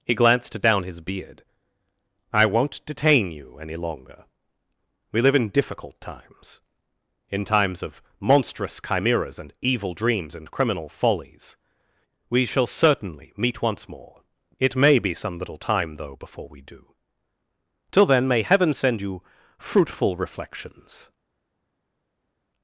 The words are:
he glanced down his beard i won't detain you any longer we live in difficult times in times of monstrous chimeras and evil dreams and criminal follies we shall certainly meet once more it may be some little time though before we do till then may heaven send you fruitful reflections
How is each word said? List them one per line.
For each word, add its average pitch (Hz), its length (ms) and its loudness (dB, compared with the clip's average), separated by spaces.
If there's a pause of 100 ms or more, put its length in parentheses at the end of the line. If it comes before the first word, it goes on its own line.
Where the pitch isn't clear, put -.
he 123 120 0
glanced 117 460 2
down 104 220 4
his 87 180 -8
beard 87 420 -8 (880)
i 110 120 6
won't 113 400 0
detain 139 460 2
you 69 280 -14
any 80 160 -8
longer 82 500 -8 (880)
we 113 100 2
live 135 140 6
in 117 140 4
difficult - 500 -2
times - 640 -16 (680)
in 101 140 -2
times 95 400 0
of 78 180 -12 (180)
monstrous 120 600 0
chimeras 92 600 -2
and 73 120 -14 (100)
evil 101 320 -2
dreams 95 420 -2
and 80 160 -14
criminal 95 360 -2
follies - 680 -4 (720)
we 123 160 0
shall 123 220 0
certainly 90 680 0
meet 123 260 -2
once 110 280 -2
more 65 320 -16 (380)
it 131 160 2
may 135 240 6
be 92 140 -2
some 90 240 -6
little 80 200 -10
time 87 380 -2
though 71 200 -10
before - 320 -14
we 71 140 -18
do 67 320 -20 (1000)
till 196 140 6
then 131 220 4
may 120 160 2
heaven 180 300 4
send 120 280 0
you 95 220 -6 (340)
fruitful 123 580 2
reflections - 920 -10 (1500)